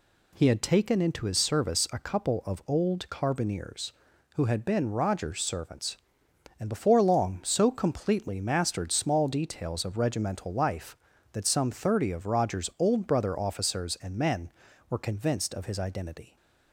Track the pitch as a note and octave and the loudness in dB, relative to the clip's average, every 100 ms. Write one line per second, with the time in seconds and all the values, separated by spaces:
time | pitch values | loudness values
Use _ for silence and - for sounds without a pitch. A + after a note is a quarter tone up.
0 | _ _ _ - C#3 A2+ - F#3 G#3 G#3+ | _ _ _ 4 6 6 4 2 4 2
1 | E3+ - G#2 F#2 - D3+ B2 E2 - A#2+ | 2 0 -2 0 2 2 2 0 -2 -4
2 | - G3+ C#3 A2+ - F#2+ - D3 F3+ F3+ | -4 -2 0 -2 -2 -6 0 0 2 -2
3 | - - C#3 B2+ G#2+ G2 - - - _ | -6 -2 -2 0 -2 -2 -8 -10 -12 _
4 | _ _ _ - B2 A2+ A#2+ G#3 B2 G#2+ | _ _ _ -2 2 2 0 0 0 0
5 | F3 G#3 D2+ - - F2+ E2 C#2 - - | 0 0 -4 -4 -4 -4 -8 -8 -10 -10
6 | _ _ _ _ - _ A2 A2 G3+ A#3 | _ _ _ _ -20 _ -8 0 6 6
7 | F#3+ F3 F#2 F#2 - - A3 B3 F#3 - | 6 4 2 -4 -4 2 2 4 -2 0
8 | - G#3 - F#2+ G2+ D3+ E3+ - E2+ - | 0 0 -2 -4 0 0 0 -2 -2 -2
9 | - D3+ D3 C#3 D#3+ - E2 E2+ F#2+ G#2 | 2 2 2 0 -4 -6 -6 -4 -4 0
10 | A#2+ A2+ G#2 F#2+ F2+ G2 D3 E2 - - | 0 2 -2 -2 -6 0 0 -2 -10 -20
11 | _ _ _ A2 - C#3+ C3 G#2 F3+ A3 | _ _ _ -4 0 2 0 0 0 2
12 | A#2 E2+ G2 A#2 A#2 F#2+ E2+ - F#3 A#3 | 0 -2 0 2 2 -2 -6 0 2 2
13 | F#3 C3+ G#2 F2+ G2+ - F#2+ F#2+ F2 - | 2 2 2 -2 -4 -2 -4 -2 -6 -6
14 | F#2 F#2+ D#3 G#2 E2+ _ - - _ A#2 | -6 -2 0 0 -6 _ -20 -20 _ -4
15 | - G#2 D3+ A#2 - G2+ F#2 G2 F#2+ F#2+ | -2 -2 -2 -2 -4 -6 -6 -4 -4 -4
16 | E2+ E2 - _ _ _ _ | -8 -12 -18 _ _ _ _